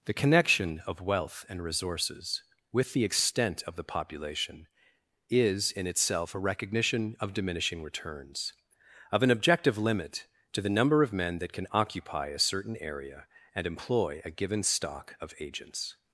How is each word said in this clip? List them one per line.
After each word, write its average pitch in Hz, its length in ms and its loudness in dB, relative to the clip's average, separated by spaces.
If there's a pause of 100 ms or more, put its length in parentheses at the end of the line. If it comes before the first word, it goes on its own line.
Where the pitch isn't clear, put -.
The 107 80 -2
connection 120 720 4
of 85 120 -6
wealth 92 480 -2
and 90 160 -8
resources 85 800 -4 (300)
with 127 220 0
the 127 100 4
extent 101 640 2
of 90 80 -10
the 85 80 -6
population 78 840 -6 (640)
is 104 420 4
in 95 140 -6
itself 87 480 0
a 98 60 -4
recognition 107 800 0
of 98 140 -4
diminishing 87 500 -2
returns, 71 720 -10 (580)
of 104 100 4
an 127 80 6
objective 123 460 6
limit 107 500 0 (280)
to 104 80 -2
the 101 80 0
number 139 320 6
of 123 100 2
men 87 280 0
that 87 120 -6
can 92 200 -6
occupy 80 560 0
a 71 100 -8
certain - 400 -2
area 71 480 -10 (280)
and 90 120 -4
employ 85 580 0
a 87 60 -8
given 98 340 -2
stock - 560 -4
of 80 180 -10
agents. - 580 -10 (180)